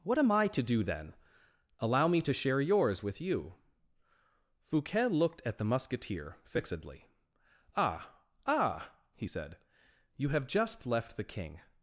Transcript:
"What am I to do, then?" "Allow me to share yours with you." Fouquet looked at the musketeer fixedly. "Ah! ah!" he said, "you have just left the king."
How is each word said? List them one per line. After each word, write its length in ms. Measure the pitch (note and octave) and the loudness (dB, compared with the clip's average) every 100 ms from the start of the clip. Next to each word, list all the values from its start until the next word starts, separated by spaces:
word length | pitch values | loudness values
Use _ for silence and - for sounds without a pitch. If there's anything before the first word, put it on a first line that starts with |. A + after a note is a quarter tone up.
"What 140 | F3 C4+ | 2 4
am 140 | C4 | 6
I 160 | G#3 G#3 | 6 4
to 160 | - | 0
do, 200 | A#2+ A#2 | 2 2
then?" 300 | F#2 D#2 D#2 - _ _ _ _ _ _ | 2 -4 -8 -16 _ _ _ _ _ _
"Allow 300 | A2+ B2+ D#3+ | 0 2 4
me 160 | F3 | 2
to 180 | D3 B2+ | 2 0
share 180 | C3+ C3+ | 2 2
yours 440 | D3 G#3 B2+ F#2+ | 2 4 4 0
with 180 | G2+ - | -4 -4
you." 320 | F3+ B2+ D2 - _ _ _ _ _ _ _ _ _ _ | -4 -4 -4 -16 _ _ _ _ _ _ _ _ _ _
Fouquet 460 | _ D#3 C#3+ G#3 | _ -2 0 0
looked 380 | B3 D#3 E3+ - | 0 2 2 0
at 140 | A#2 - | -6 -2
the 120 | G#2+ | 0
musketeer 680 | B2+ - B2+ - F2+ D2 - | 0 -2 -6 -6 -8 -8 -16
fixedly. 640 | - A#2+ - E2+ D2 C#2 - _ _ _ _ _ _ | -6 -6 -4 -8 -10 -18 -20 _ _ _ _ _ _
"Ah! 400 | - C#3+ E2 - - _ _ - | 0 0 -2 -12 -20 _ _ -2
ah!" 480 | D4+ D3+ - - _ _ | 2 2 -2 -10 _ _
he 120 | _ | _
said, 320 | G2+ F2+ D2 - _ _ _ _ _ | -6 -6 -8 -14 _ _ _ _ _
"you 140 | - C#3 | -6 -2
have 260 | D3 C3 | -2 0
just 320 | G3+ A3+ - B2 | 0 0 -4 -2
left 300 | A#2 - - | -2 -2 -10
the 80 | |
king." 340 | G2+ - D#2+ D#2 - _ | -8 -8 -8 -10 -20 _